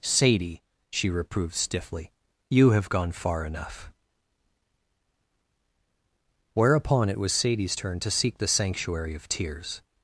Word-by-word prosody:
"Sadie," 90 - +3 0.3
she 100 - -1
reproved 85 0 -4
stiffly, - - -4 0.4
"you 130 0 +7
have 105 -4 +1
gone 90 -3 -1
far 85 -3 -4
enough." 80 +1 -11 2.6
Whereupon 130 0 +4
it 100 0 -3
was 95 -2 -1
Sadie's 110 -6 +1
turn 90 -3 -5
to 105 - -4
seek 115 +5 +1
the 105 - -3
sanctuary 85 -5 0
of 75 - -14
tears. - - -5
95 Hz, 120 wpm, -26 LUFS, 85-110 Hz, 2.6 s, you